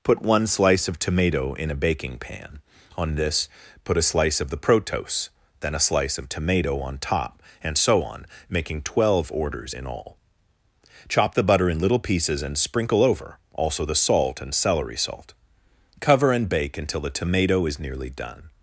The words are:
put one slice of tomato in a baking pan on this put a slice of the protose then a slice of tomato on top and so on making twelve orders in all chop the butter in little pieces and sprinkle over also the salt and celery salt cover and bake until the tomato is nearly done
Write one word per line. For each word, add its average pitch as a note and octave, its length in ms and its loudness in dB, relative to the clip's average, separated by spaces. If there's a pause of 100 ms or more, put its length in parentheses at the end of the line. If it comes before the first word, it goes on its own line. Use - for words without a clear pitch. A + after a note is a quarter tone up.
put - 200 2
one A2 240 4
slice F#2+ 400 4
of E2+ 100 -6
tomato D#2+ 560 0
in D#2 160 -6
a D2 60 -4
baking C#2 420 -2
pan B1+ 420 -14 (380)
on D#2+ 160 -2
this D2+ 340 -2 (360)
put F2 140 0
a E2 40 2
slice D#2+ 400 0
of D2 80 -4
the D2 80 -6
protose - 720 0 (300)
then D2+ 160 -4
a D2+ 40 -2
slice C#2+ 380 0
of C2 100 -10
tomato D#2 520 0
on C2+ 180 -8
top - 460 -4 (200)
and D#2+ 140 -4
so G#2+ 260 4
on A1 220 -10 (240)
making D#2+ 320 -4
twelve G2+ 500 2
orders B1 440 -6
in B1+ 120 -10
all A#1+ 320 -12 (920)
chop G#2 260 2
the A#2+ 80 4
butter F#2 260 6
in D#2+ 120 0
little A2 180 4
pieces E2 440 -2
and C#2+ 140 -6
sprinkle A#2 460 2
over - 360 0 (140)
also D#2 320 -2
the D2 100 -2
salt C#2+ 460 2
and C2+ 140 -8
celery C2+ 420 0
salt - 360 -8 (680)
cover C#3 320 6
and A#2+ 180 2
bake D2+ 280 -2
until D#2 240 -6
the C#2+ 100 -4
tomato F#2 540 2
is D2 120 -2
nearly C2 320 -8
done A#1+ 420 -14 (120)